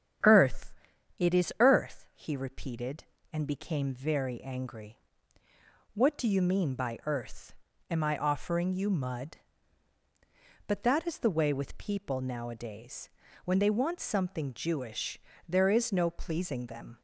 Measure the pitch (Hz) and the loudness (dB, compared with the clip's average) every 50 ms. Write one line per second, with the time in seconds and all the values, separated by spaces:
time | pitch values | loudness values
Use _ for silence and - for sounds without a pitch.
0 | _ _ _ _ - 214 220 196 143 131 - - - - - - - _ _ _ | _ _ _ _ 6 8 10 10 8 6 2 -2 -2 -6 -12 -14 -18 _ _ _
1 | _ _ - - 170 175 170 180 175 - - _ 233 269 254 139 131 - - - | _ _ -4 0 2 4 4 4 2 0 2 _ 6 6 8 6 2 -2 -14 -18
2 | - _ _ _ - - 147 131 135 127 - - - 139 120 117 120 127 143 - | -18 _ _ _ -6 -6 -4 -4 -4 -6 -6 -6 -6 -6 -4 -4 -4 -6 -6 -8
3 | - _ _ _ _ _ - 156 151 139 143 - - - 165 147 139 139 127 123 | -12 _ _ _ _ _ -4 -4 -2 -2 -2 -6 -4 -4 -2 0 0 -2 -2 -2
4 | 131 151 151 139 135 131 123 113 - 135 127 127 131 123 - 113 107 107 110 _ | -2 -2 0 0 0 -2 -6 -6 -8 -6 -6 -6 -6 -6 -8 -12 -14 -14 -16 _
5 | _ _ _ _ _ _ _ _ _ _ _ _ - - _ _ _ _ _ 202 | _ _ _ _ _ _ _ _ _ _ _ _ -20 -20 _ _ _ _ _ 2
6 | 233 302 - - - 220 196 190 180 175 185 202 180 139 131 120 127 120 117 - | 2 2 2 2 0 2 2 2 2 2 2 2 0 0 0 -2 -2 -4 -4 -4
7 | - 151 147 131 117 - - - - - - - - _ _ _ _ _ 170 160 | -4 -2 -2 -2 -2 -6 -10 -10 -10 -14 -20 -20 -20 _ _ _ _ _ -2 0
8 | 156 151 151 - - 147 147 - - - 170 170 175 185 185 185 196 208 196 151 | 0 0 0 0 0 0 0 -2 -2 -2 0 0 0 0 -2 -2 0 0 0 0
9 | 131 127 127 120 135 156 - - _ _ _ _ _ _ _ _ _ _ _ _ | 0 -2 -4 -6 -6 -10 -12 -20 _ _ _ _ _ _ _ _ _ _ _ _
10 | _ _ _ _ _ _ _ _ _ - - _ - - 208 - - 240 269 320 | _ _ _ _ _ _ _ _ _ -20 -20 _ -6 -6 -6 -2 0 0 0 2
11 | - 339 - - - 220 160 156 156 147 143 131 139 - - - - - 202 196 | -2 -4 -6 0 -2 0 2 2 2 2 0 -2 -4 -6 -6 -8 -4 -4 -4 -4
12 | _ - 135 131 131 127 123 120 120 120 117 113 120 113 104 101 120 123 - - | _ -4 -4 -2 -2 -4 -4 -4 -6 -8 -8 -8 -8 -10 -10 -12 -14 -14 -16 -16
13 | - - _ _ _ - - - - 180 185 190 202 208 208 214 262 320 349 - | -16 -18 _ _ _ -20 -20 -10 -2 0 2 4 4 2 2 2 0 0 -2 -4
14 | - - - 196 185 185 - 165 147 135 120 - - 165 165 143 127 113 107 - | -6 -2 -2 -2 -2 -2 -4 -4 -4 -4 -6 -4 -2 -2 -2 -2 -4 -6 -8 -8
15 | - - - - - - - - - - 160 185 190 190 208 240 226 - 196 180 | -8 -8 -10 -12 -18 -20 -20 -20 -10 -2 2 2 4 4 4 2 2 2 0 2
16 | 175 170 - - - - 160 165 185 - 139 123 123 120 123 117 117 117 120 - | 0 0 0 -2 -2 -2 -2 -2 -2 -2 -4 -6 -6 -8 -10 -12 -12 -14 -16 -16